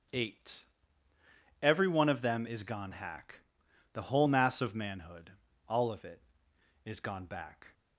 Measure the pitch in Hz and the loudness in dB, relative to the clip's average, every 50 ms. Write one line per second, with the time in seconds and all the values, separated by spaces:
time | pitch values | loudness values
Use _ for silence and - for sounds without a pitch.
0 | _ _ - 127 117 107 - _ _ - - - - _ _ _ _ _ _ _ | _ _ -2 -2 -2 -2 -4 _ _ -14 -14 -14 -16 _ _ _ _ _ _ _
1 | _ _ _ _ _ - - - _ _ _ _ - 147 156 170 190 185 170 156 | _ _ _ _ _ -20 -20 -20 _ _ _ _ 4 4 6 6 4 2 4 4
2 | 151 151 139 120 120 120 117 113 117 117 117 110 101 92 113 104 98 95 92 92 | 4 4 2 2 2 0 0 0 -2 -6 -6 -8 -6 -6 -6 -6 -6 -10 -10 -10
3 | 101 87 80 71 - - - - _ _ _ _ _ _ _ _ _ _ _ 113 | -10 -10 -10 -12 -16 -20 -20 -20 _ _ _ _ _ _ _ _ _ _ _ -8
4 | - - 123 143 147 143 139 135 127 127 - - 127 113 101 110 107 101 98 95 | -4 2 4 4 6 6 6 6 6 4 2 0 -4 -4 -4 -6 -6 -6 -8 -10
5 | 82 85 87 85 82 85 - _ _ _ _ _ _ - 110 120 123 117 107 92 | -14 -14 -16 -18 -18 -20 -20 _ _ _ _ _ _ -2 0 0 2 0 -2 -6
6 | - 87 85 - _ _ _ _ _ _ _ _ _ _ _ _ _ 110 107 - | -12 -16 -16 -18 _ _ _ _ _ _ _ _ _ _ _ _ _ -10 -10 -8
7 | - 113 101 92 92 80 98 87 82 76 - _ - - _ _ _ _ _ | -8 -8 -8 -8 -8 -8 -8 -10 -10 -12 -14 _ -20 -20 _ _ _ _ _